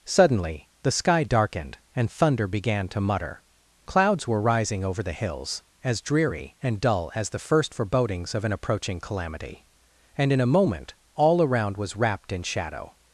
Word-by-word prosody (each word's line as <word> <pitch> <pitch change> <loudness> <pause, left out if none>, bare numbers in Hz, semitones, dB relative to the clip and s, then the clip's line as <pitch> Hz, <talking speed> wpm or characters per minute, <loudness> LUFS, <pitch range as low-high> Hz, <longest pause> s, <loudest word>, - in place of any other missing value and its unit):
Suddenly 95 - +4 0.2
the - - +2
sky 170 -3 +4
darkened, 105 - 0 0.2
and 120 -4 0
thunder 130 -9 +2
began 100 0 -2
to 100 - -4
mutter. 100 -3 -3 0.4
Clouds 190 -5 +3
were 110 -3 +1
rising 110 -3 +1
over 95 -1 -3
the - - -5
hills, - - -5 0.2
as 120 -6 -1
dreary 150 +2 -1
and 120 -6 -2
dull 95 -8 +1
as 110 -4 -2
the - - -6
first 155 0 +2
forebodings 115 -5 -1
of 110 - -2
an 110 - 0
approaching 100 -2 -3
calamity; 85 -5 -9 0.5
and 140 -1 +3
in 135 -2 +4
a - - +3
moment 185 +9 +2 0.2
all 160 +3 +5
around 115 -10 +1
was 100 -2 -6
wrapped 110 -4 -1
in 95 -2 -5
shadow. - - -6
110 Hz, 170 wpm, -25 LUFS, 95-135 Hz, 0.5 s, all